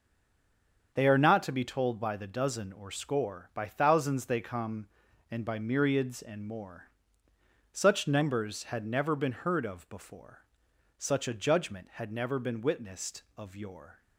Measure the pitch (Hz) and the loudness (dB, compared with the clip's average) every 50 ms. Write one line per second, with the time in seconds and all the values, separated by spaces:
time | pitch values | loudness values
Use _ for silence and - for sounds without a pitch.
0 | _ _ _ _ _ _ _ _ _ _ _ _ _ _ _ _ _ _ _ 127 | _ _ _ _ _ _ _ _ _ _ _ _ _ _ _ _ _ _ _ 4
1 | 135 135 139 135 147 160 196 190 - - 135 131 131 - - 139 131 123 117 101 | 6 8 8 8 8 8 8 6 4 -2 -4 -4 -4 -4 -2 0 0 0 0 -2
2 | 117 110 107 98 104 98 95 123 131 143 123 113 104 95 98 104 101 95 - - | -4 -4 -4 -4 -8 -8 -2 -2 -2 0 -2 -4 -6 -8 -10 -12 -12 -12 -12 -12
3 | - - 143 143 123 101 95 87 87 - _ 107 107 101 - - 147 147 160 165 | -6 -2 0 0 0 -2 -6 -10 -16 -10 _ -6 -6 -6 0 4 6 6 6 6
4 | 135 143 139 131 117 - 127 117 113 - 123 120 113 110 110 107 104 _ _ _ | 4 2 -2 -2 0 -2 -2 -2 -2 -4 -6 -4 -4 -4 -6 -8 -10 _ _ _
5 | _ _ _ _ _ _ 113 117 110 113 113 107 110 113 127 139 143 143 135 139 | _ _ _ _ _ _ -8 -6 -4 -4 -4 -4 -2 0 2 2 4 4 4 2
6 | 131 127 123 - - 117 107 104 104 104 113 113 101 92 87 85 - _ _ _ | 0 -2 -6 -12 -12 -12 -12 -10 -8 -8 -8 -10 -10 -12 -16 -20 -20 _ _ _
7 | _ _ _ _ _ _ _ _ _ _ _ _ _ _ _ - - 196 202 - | _ _ _ _ _ _ _ _ _ _ _ _ _ _ _ 6 6 6 6 6
8 | - 156 139 143 156 151 131 117 107 107 104 - - - - 117 104 110 117 131 | 0 2 4 4 4 4 2 0 0 -2 -6 -10 -8 -6 -6 -6 -4 0 0 0
9 | 143 156 156 139 143 131 120 - - 175 180 156 120 107 92 90 - _ - 101 | 2 0 0 0 0 -2 -2 -2 -2 -2 -2 0 -2 -4 -8 -10 -14 _ -16 -16
10 | - - 104 87 - 101 - - _ _ _ _ _ _ _ _ _ _ _ _ | -14 -16 -18 -18 -18 -20 -20 -20 _ _ _ _ _ _ _ _ _ _ _ _
11 | - - 139 139 - 131 120 101 - 147 156 180 160 - 104 92 - - - - | -2 0 0 0 0 -4 -6 -2 2 2 2 2 2 -4 -12 -12 -14 -16 -12 -10
12 | 117 104 110 120 123 123 139 135 117 127 117 110 110 143 170 - 117 95 92 - | -10 -6 -4 -4 -4 -2 -4 -4 -2 -4 -4 0 0 -2 -2 -2 -6 -14 -10 -10
13 | - - - - _ _ _ - 107 95 95 101 104 98 92 82 73 87 - _ | -10 -10 -12 -14 _ _ _ -16 -14 -14 -12 -12 -12 -12 -12 -16 -18 -20 -20 _
14 | _ _ _ | _ _ _